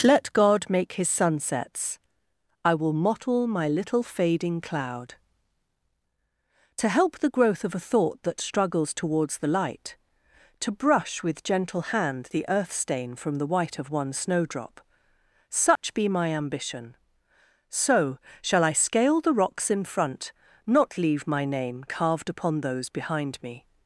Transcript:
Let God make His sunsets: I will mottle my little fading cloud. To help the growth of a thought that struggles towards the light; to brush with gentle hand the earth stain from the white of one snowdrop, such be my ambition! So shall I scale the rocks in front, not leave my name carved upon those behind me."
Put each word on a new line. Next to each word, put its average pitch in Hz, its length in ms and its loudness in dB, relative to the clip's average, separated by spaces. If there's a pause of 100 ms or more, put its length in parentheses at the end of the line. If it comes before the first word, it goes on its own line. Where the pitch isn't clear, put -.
Let 262 300 4
God 208 340 4
make 185 260 0
His 180 160 -2
sunsets: - 880 -2 (640)
I 170 80 6
will 156 200 0
mottle 226 520 0
my 190 220 0
little 190 340 0
fading 170 580 0
cloud. 123 540 -6 (1600)
To 226 120 2
help 311 300 2
the 302 100 0
growth 233 340 2
of 190 120 -4
a 175 100 -6
thought - 380 2
that - 180 -4
struggles 180 540 0
towards 156 460 -2
the 147 80 -2
light; 165 500 -4 (640)
to 233 100 -4
brush 254 500 0
with 165 220 -4
gentle 185 480 -2
hand 139 380 -2
the - 180 -2
earth 196 240 0
stain 123 440 -4
from 147 200 -4
the 143 120 -2
white 170 320 -2
of 139 100 -10
one 139 240 -2
snowdrop, 165 680 -2 (680)
such - 460 2
be 208 120 0
my 175 200 0
ambition! 139 680 -6 (720)
So 160 520 2 (200)
shall 175 240 2
I 156 100 2
scale 277 460 2
the 311 140 2
rocks - 340 0
in 196 160 0
front, - 480 -4 (360)
not 262 280 4
leave 156 300 0
my 143 180 0
name 131 440 -4
carved 165 400 -2
upon 160 320 -2
those 127 300 -4
behind 143 500 -6
me." - 260 -14 (180)